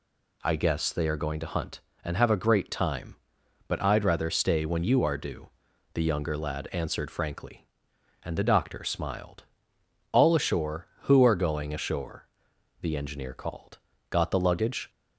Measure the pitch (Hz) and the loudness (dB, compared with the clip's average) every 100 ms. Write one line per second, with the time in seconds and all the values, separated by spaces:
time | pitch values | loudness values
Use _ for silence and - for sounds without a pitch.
0 | _ _ _ _ - 80 85 76 - - | _ _ _ _ -2 0 0 0 -4 -2
1 | 80 78 78 78 78 - 67 - _ _ | -2 0 -2 -4 -4 -4 -6 -12 _ _
2 | - 90 117 104 113 107 - - 85 67 | -4 0 2 2 4 2 2 -2 -2 -2
3 | - - _ _ _ _ _ 87 98 107 | -8 -20 _ _ _ _ _ -2 2 2
4 | 101 82 82 - - 82 78 85 87 131 | 2 0 0 -2 2 2 2 0 2 2
5 | 73 71 73 65 - _ _ _ _ - | 2 -2 -6 -10 -16 _ _ _ _ -2
6 | 82 73 73 76 73 69 - 90 80 - | 0 0 -2 -4 -4 -6 -6 -4 -4 -4
7 | 73 - 78 71 69 - _ _ _ _ | -6 -4 -4 -6 -14 -16 _ _ _ _
8 | _ _ 85 85 110 104 - - - - | _ _ -6 -2 2 2 0 -10 -8 -6
9 | 73 55 - - _ _ _ _ _ _ | -6 -6 -12 -20 _ _ _ _ _ _
10 | _ - 165 165 - 92 78 78 - _ | _ 4 6 4 2 0 0 -6 -10 _
11 | - 135 123 92 85 76 73 - - 76 | 4 6 8 4 2 0 -2 -4 -2 -4
12 | 67 - _ _ _ _ _ _ 87 76 | -4 -14 _ _ _ _ _ _ -4 -2
13 | 73 73 64 - - - - - _ _ | -4 -6 -8 -6 -8 -8 -18 -20 _ _
14 | _ 87 82 95 90 87 113 - - _ | _ 0 2 2 2 2 -2 -4 -12 _
15 | _ | _